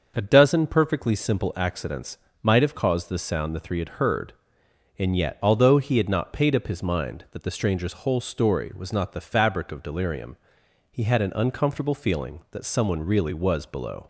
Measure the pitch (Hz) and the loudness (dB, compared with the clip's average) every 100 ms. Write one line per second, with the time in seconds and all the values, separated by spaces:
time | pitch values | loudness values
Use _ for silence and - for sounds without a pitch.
0 | _ 117 98 139 143 165 156 160 156 147 | _ -6 6 8 8 4 2 2 2 0
1 | 120 104 - 101 95 - 90 - 80 69 | 0 -2 0 0 -2 -2 -2 -2 -8 -8
2 | 76 - _ _ 107 113 139 - 98 87 | -10 -18 _ _ 2 4 2 0 0 0
3 | - 90 - 80 78 80 - 87 82 - | -2 -6 -4 -4 -2 -6 -4 -4 -4 -2
4 | 127 60 - - _ _ _ _ _ - | -2 -2 -6 -16 _ _ _ _ _ -4
5 | 95 92 80 - 101 110 127 143 131 123 | 0 2 0 0 0 4 6 6 4 0
6 | 98 92 - - 147 131 - 92 92 87 | 2 -2 -2 -2 0 0 -2 -6 -2 -2
7 | 67 73 - - 90 - 107 92 87 - | -4 -10 -14 -10 -8 -2 0 0 -4 -4
8 | 135 127 - - 113 87 57 92 95 107 | -2 -2 -4 0 2 2 -4 -10 -6 -4
9 | 90 85 - 117 110 87 80 71 78 80 | -4 -8 -4 0 2 0 -8 -10 -8 -4
10 | 92 73 58 - _ _ _ _ _ - | -4 -4 -10 -16 _ _ _ _ _ -4
11 | 110 120 98 - 120 - 143 143 143 143 | 0 2 0 0 -2 0 -2 -2 -4 -2
12 | 113 80 65 73 _ 87 - - 107 82 | -2 -2 -4 -12 _ -12 -6 -2 -2 -2
13 | 78 104 78 82 92 80 - 69 60 50 | 0 0 0 0 0 0 -4 -8 -8 -8